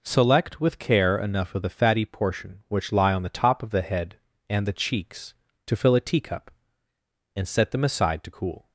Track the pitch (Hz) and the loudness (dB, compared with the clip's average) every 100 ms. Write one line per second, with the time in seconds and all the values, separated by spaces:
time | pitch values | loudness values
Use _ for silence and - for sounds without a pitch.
0 | - - 123 143 - - 160 - - 110 | 0 2 4 4 2 -4 -4 -2 2 4
1 | 92 101 104 98 90 98 92 - 113 110 | 4 2 -2 -4 -4 -4 -6 0 2 2
2 | 107 - 98 - 95 98 _ 101 - 101 | -2 -2 -2 -2 -14 -20 _ -4 0 2
3 | 95 95 90 - 123 131 110 98 87 92 | 2 0 -4 0 0 0 -2 -2 -2 -4
4 | 85 - _ _ _ 104 101 - - 113 | -6 -12 _ _ _ -2 -2 -4 -4 -6
5 | 90 - - _ _ _ - 117 131 123 | -6 -18 -20 _ _ _ -4 2 4 2
6 | - 165 - - - _ _ _ _ _ | 2 -4 -2 -12 -12 _ _ _ _ _
7 | _ _ _ - 92 - 110 131 139 - | _ _ _ -8 -2 0 0 0 -2 0
8 | 87 80 - - 92 - _ | 0 0 -8 -8 -8 -8 _